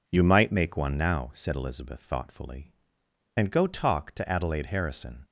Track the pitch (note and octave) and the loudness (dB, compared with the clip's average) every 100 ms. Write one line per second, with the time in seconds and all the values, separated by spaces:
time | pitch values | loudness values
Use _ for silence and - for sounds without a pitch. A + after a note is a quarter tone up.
0 | _ F2+ F2 G2 A2+ G2+ E2 - C#2+ C#2+ | _ 4 8 6 6 2 0 -2 -2 0
1 | E2 D#2+ B1 - - C#2 C2 - C2+ - | 0 0 -4 -6 -4 -2 -4 -8 -10 -14
2 | - B1+ A#1+ - C2 C2 D2 _ _ _ | -6 -6 -6 -14 -12 -12 -16 _ _ _
3 | _ _ _ - G2 E3 F#3 - C#3 D#2 | _ _ _ -2 0 2 0 0 0 0
4 | - - - F2+ E2+ D#2 C#2 G2 E2 - | -4 -10 -2 0 0 -2 -2 -2 -2 -6
5 | A#1+ A#1+ - | -10 -14 -18